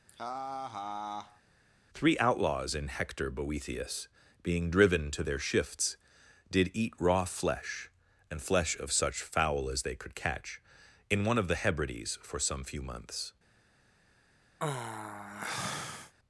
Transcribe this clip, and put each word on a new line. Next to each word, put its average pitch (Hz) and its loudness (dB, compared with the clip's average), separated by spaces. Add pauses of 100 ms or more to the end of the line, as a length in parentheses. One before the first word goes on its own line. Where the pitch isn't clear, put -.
(1900)
Three 160 4
outlaws 82 2
in 71 -2
Hector - -4
Boethius, 65 -6 (340)
being 85 0
driven 87 8
to 87 -4
their 73 -2
shifts, - 0 (540)
did 92 6
eat 113 0
raw 90 6
flesh, - -2 (400)
and 80 -6
flesh 87 2
of 69 -8
such - 0
fowl 73 0
as 67 -2
they 67 -4
could - -12
catch, - -6 (480)
in 101 2
one 117 4
of 98 2
the 82 2
Hebrides 69 -2
for - -8
some 67 -2
few 71 -8
months. 60 -10 (3000)